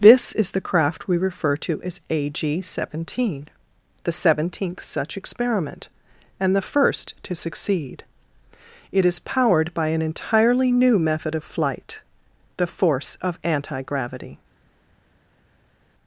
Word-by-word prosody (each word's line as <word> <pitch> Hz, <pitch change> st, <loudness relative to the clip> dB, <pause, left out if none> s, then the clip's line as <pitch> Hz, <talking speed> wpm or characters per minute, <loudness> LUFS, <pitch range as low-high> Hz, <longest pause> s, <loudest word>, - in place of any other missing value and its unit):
This 235 Hz, +4 st, +10 dB
is 215 Hz, -4 st, +1 dB
the 190 Hz, +1 st, -3 dB
craft 160 Hz, -3 st, +1 dB
we 180 Hz, -2 st, +2 dB
refer 180 Hz, -6 st, 0 dB
to 155 Hz, +1 st, -3 dB
as 180 Hz, +1 st, -6 dB
A 145 Hz, -2 st, 0 dB
G 155 Hz, +3 st, -2 dB
seventeen, 165 Hz, -, -3 dB, 0.6 s
the 170 Hz, -, 0 dB
seventeenth 175 Hz, +2 st, 0 dB
such 165 Hz, +7 st, -4 dB
experiment, 215 Hz, -5 st, -3 dB, 0.5 s
and 190 Hz, 0 st, +3 dB
the 195 Hz, -, +3 dB
first 285 Hz, +6 st, +1 dB
to 180 Hz, -, -5 dB
succeed. 165 Hz, -2 st, -3 dB, 0.9 s
It 190 Hz, -2 st, +4 dB
is 175 Hz, 0 st, +2 dB
powered 180 Hz, -11 st, +2 dB
by 160 Hz, -1 st, 0 dB
an 160 Hz, 0 st, 0 dB
entirely 230 Hz, +10 st, +3 dB
new 245 Hz, -4 st, +5 dB
method 155 Hz, 0 st, 0 dB
of 155 Hz, -, -3 dB
flight, -, -, -3 dB, 0.6 s
the 180 Hz, -, +1 dB
force 150 Hz, -7 st, 0 dB
of 180 Hz, -2 st, -3 dB
anti 145 Hz, -5 st, -1 dB
gravity." 130 Hz, -2 st, -6 dB
175 Hz, 130 wpm, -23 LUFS, 155-195 Hz, 0.9 s, This